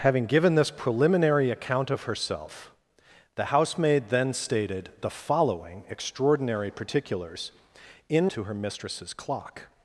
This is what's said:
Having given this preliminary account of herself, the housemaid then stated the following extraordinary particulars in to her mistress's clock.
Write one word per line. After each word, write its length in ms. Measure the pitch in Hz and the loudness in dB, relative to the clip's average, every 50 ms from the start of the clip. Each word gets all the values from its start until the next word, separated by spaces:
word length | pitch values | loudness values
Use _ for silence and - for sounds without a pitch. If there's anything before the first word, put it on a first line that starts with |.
Having 240 | - 135 131 131 117 | 4 4 4 4 0
given 300 | 104 135 156 165 185 160 | 4 4 4 6 6 6
this 160 | 156 143 - | 4 2 2
preliminary 800 | - - - 131 113 113 143 165 190 180 165 151 147 147 135 123 | -2 -4 -2 -2 2 4 4 4 4 4 4 4 4 4 2 2
account 400 | 113 - - - 131 131 135 131 | 0 -2 -2 -2 0 0 0 -2
of 140 | 135 - - | -4 -4 -4
herself, 680 | - 104 - - - 92 78 76 80 - - - - _ _ _ _ _ _ _ _ - - _ _ _ | -6 -6 -6 -4 -4 -6 -6 -6 -14 -14 -16 -18 -20 _ _ _ _ _ _ _ _ -20 -20 _ _ _
the 100 | - 107 | -6 -2
housemaid 640 | - 143 143 160 - - 185 165 151 147 143 120 101 | 2 4 2 2 2 0 2 4 4 4 4 2 2
then 240 | 123 123 131 135 123 | 2 2 2 2 -2
stated 560 | - - - 127 110 104 95 95 95 92 - - - | -4 -2 0 0 0 0 -2 -4 -6 -8 -10 -12 -6
the 100 | - 107 | -6 -6
following 720 | - - - - 143 165 160 127 92 82 82 85 87 - - - | -6 -6 -2 0 2 2 4 2 0 -2 -6 -12 -14 -16 -12 -12
extraordinary 840 | - - - - - - 131 143 151 143 135 120 113 104 101 101 | -10 -10 -10 -10 -4 0 2 2 4 2 2 -2 -2 -2 -2 -4
particulars 800 | - - 110 - - 147 - - - 92 87 82 85 - - - _ - _ _ _ - - - - - _ _ | -6 -8 -10 -2 -2 -2 -2 -2 -6 -6 -6 -8 -10 -12 -12 -14 _ -20 _ _ _ -20 -20 -20 -20 -20 _ _
in 180 | 151 160 180 | 2 2 2
to 160 | 190 - 117 | 2 -2 -4
her 140 | 98 101 107 | -6 -6 -6
mistress's 580 | 101 104 101 - - - - - - 90 - - | -4 -4 -6 -6 -8 -10 -10 -10 -10 -12 -14 -14
clock. 540 | - - - 139 113 - - _ - - - _ _ | -12 -6 -6 -6 -6 -6 -12 _ -18 -20 -20 _ _